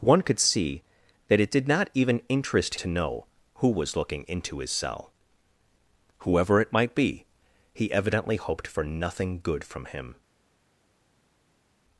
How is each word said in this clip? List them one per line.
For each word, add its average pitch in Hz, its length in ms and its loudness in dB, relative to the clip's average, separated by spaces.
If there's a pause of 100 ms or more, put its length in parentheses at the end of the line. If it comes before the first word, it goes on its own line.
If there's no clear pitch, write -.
One 170 220 6
could - 160 0
see 76 440 0 (460)
that 107 100 6
it 107 120 2
did 135 160 2
not 170 260 0
even 127 340 2
interest 131 480 0
to - 120 -6
know 78 380 -2 (300)
who 131 120 2
was 87 280 0
looking 76 300 -4
into 85 320 -6
his 65 140 -8
cell. - 400 -6 (1080)
Whoever 92 400 4
it 110 120 0
might 117 220 2
be, 120 320 0 (460)
he 107 200 -2
evidently 104 440 0
hoped - 300 -6
for - 160 -4
nothing 87 600 -4
good 73 200 -2
from 67 220 -12
him. 64 300 -12 (1800)